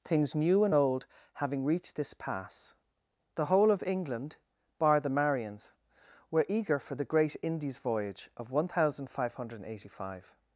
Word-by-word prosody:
Things 150 -4 +1
new 175 +7 +5
and 205 -7 +4
old 135 -3 +3 0.3
having 140 -1 -2
reached 165 +4 0
this 150 - -3
pass, 95 0 -7 0.6
the 150 - -1
whole 195 +3 +6
of 205 -3 +3
England, 155 -7 -4 0.4
bar 150 -2 +6
the 145 -1 -3
Marians, 130 -7 -1 0.6
were 160 -2 +3
eager 200 -8 +1
for - - -9
the 145 - -3
great 155 -1 +2
'Indies 150 -5 -4
Voyage' 105 -5 -3
of 120 +1 -11
one 150 +6 +2
thousand 150 -6 0
five 125 -3 -3
hundred 115 -5 -9
eighty 105 -2 -11
five. 95 -1 -11
145 Hz, 165 wpm, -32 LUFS, 120-160 Hz, 0.6 s, whole